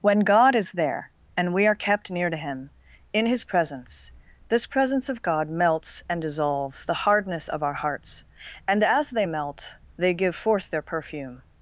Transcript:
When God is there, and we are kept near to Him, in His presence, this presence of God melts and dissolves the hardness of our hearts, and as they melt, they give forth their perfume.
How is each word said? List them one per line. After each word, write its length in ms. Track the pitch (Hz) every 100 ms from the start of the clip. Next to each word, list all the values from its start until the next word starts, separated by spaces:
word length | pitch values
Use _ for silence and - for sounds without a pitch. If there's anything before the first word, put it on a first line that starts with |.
When 180 | 208 208
God 340 | 208 208 262
is 160 | 247 185
there, 400 | 175 151 - - _ - -
and 160 | 180
we 140 | 180 214
are 80 |
kept 340 | 208 - 208 -
near 220 | 180 175
to 120 | 160
Him, 280 | 151 131 139 - - - -
in 140 | 214 226
His 160 | 240
presence, 680 | - 180 156 135 123 - - - - - -
this 180 | 233
presence 440 | - 269 262 269 254
of 120 | 240
God 260 | 180 156 156
melts 540 | 165 170 160 - - -
and 140 | 170
dissolves 640 | 156 147 147 143 139 -
the 180 | - 160
hardness 460 | 208 208 190 170 -
of 140 | 151
our 120 | 147
hearts, 480 | 139 147 139 - - - - - -
and 160 | - 208
as 280 | 202 254 285
they 160 | 233
melt, 500 | 190 156 147 - - - - -
they 180 | 180
give 220 | 175 185 170
forth 340 | 220 208 -
their 140 | 156
perfume. 580 | - 165 - 151 135 123 - _